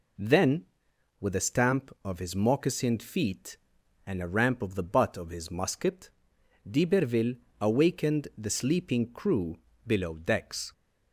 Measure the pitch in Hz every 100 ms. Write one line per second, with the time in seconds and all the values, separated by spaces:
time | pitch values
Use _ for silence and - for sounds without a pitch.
0 | _ - 104 160 147 156 - _ _ _
1 | _ _ 98 92 - - 123 135 - -
2 | 98 90 90 95 110 139 135 - 123 113
3 | - 196 120 92 - - _ _ _ _
4 | - 92 87 101 123 123 98 95 87 131
5 | 113 - 85 85 80 87 92 - 180 185
6 | - _ _ _ _ _ - 120 170 196
7 | 135 117 117 127 _ _ 107 117 165 -
8 | 151 151 139 - 107 - 123 175 - 123
9 | 117 - 208 131 85 80 _ _ 117 104
10 | 85 80 82 90 - - - _ _ _
11 | _